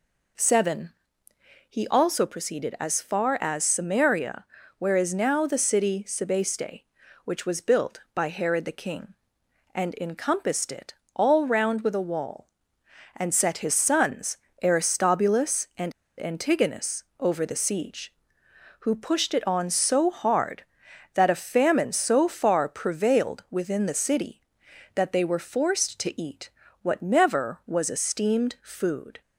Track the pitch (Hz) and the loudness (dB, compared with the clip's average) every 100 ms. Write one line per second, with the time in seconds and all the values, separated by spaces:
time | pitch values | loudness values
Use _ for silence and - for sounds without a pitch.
0 | _ _ _ - - 233 175 147 165 _ | _ _ _ -4 2 4 2 -4 -8 _
1 | _ _ _ _ _ - _ - 214 247 | _ _ _ _ _ -20 _ -8 2 2
2 | 339 - - 170 - 156 139 - 156 - | 2 2 -2 -2 -8 -6 -8 -6 -4 -4
3 | - 196 240 269 156 151 - - 175 202 | -2 -2 0 0 -2 -2 -2 -2 0 2
4 | 294 190 123 - _ - - _ 190 190 | 2 2 -2 -10 _ -20 -20 _ 2 2
5 | 180 185 240 294 311 277 - 208 202 190 | 2 0 0 0 0 0 2 2 2 -2
6 | 202 - 185 190 196 - - - _ _ | -6 -6 -2 0 -2 -4 -8 -12 _ _
7 | - - - 175 - 170 - 240 143 - | -20 -14 -8 -4 -4 -4 2 2 2 -8
8 | _ - 160 180 170 170 165 - 190 165 | _ -4 -4 -2 -2 -2 -4 -8 -10 -10
9 | - - _ _ _ _ _ - 180 - | -12 -20 _ _ _ _ _ -4 -4 -4
10 | 170 165 - 370 180 156 - 135 - _ | -8 -6 -2 0 0 -2 -4 -10 -16 _
11 | _ - 226 311 285 220 220 226 220 196 | _ 0 4 4 4 2 2 0 0 -2
12 | 175 165 139 - _ _ _ _ _ - | -2 -4 -4 -10 _ _ _ _ _ -20
13 | - - 180 - 180 - 156 - - 302 | -20 -6 -2 2 0 0 -2 0 4 4
14 | 180 127 - - _ _ 180 165 170 - | 2 -2 -10 -10 _ _ 2 2 2 2
15 | 185 180 202 220 302 - - - 180 - | 2 4 2 2 0 -4 -6 -8 -8 -8
16 | _ - 170 165 - 320 185 - - - | _ -10 -8 -6 -2 2 2 0 -8 -8
17 | _ _ 190 160 160 - - 202 - - | _ _ -2 0 -4 -2 -2 -2 -4 -10
18 | - _ _ _ _ _ - _ 226 220 | -16 _ _ _ _ _ -20 _ -2 -2
19 | - 320 - 277 - 180 180 - - 262 | -2 -2 0 0 0 0 0 0 2 2
20 | 339 349 220 202 - - _ _ - - | 2 0 2 2 0 -6 _ _ -20 -20
21 | - - 185 170 - 247 294 294 143 - | -4 4 4 4 2 4 4 4 2 -2
22 | - 240 339 - 233 175 143 - 185 160 | 2 4 2 2 2 2 0 -4 -6 0
23 | 214 262 139 - _ 180 180 202 202 - | 2 2 2 -6 _ -6 -2 -2 0 -2
24 | - 285 - - _ _ - - - - | 0 0 -2 -10 _ _ -20 -20 -6 -2
25 | 185 180 170 170 - 254 320 392 - - | 2 2 2 -2 -2 0 0 0 -2 -2
26 | - - 156 - - _ - _ 180 - | -6 -4 -8 -8 -18 _ -20 _ -4 -2
27 | 175 269 359 143 117 175 - 170 160 131 | 2 4 4 2 -2 -8 -4 -2 -2 -4
28 | - - 214 226 240 - - - 185 143 | -4 0 0 2 0 -4 -18 -4 -2 -2
29 | - - _ | -8 -20 _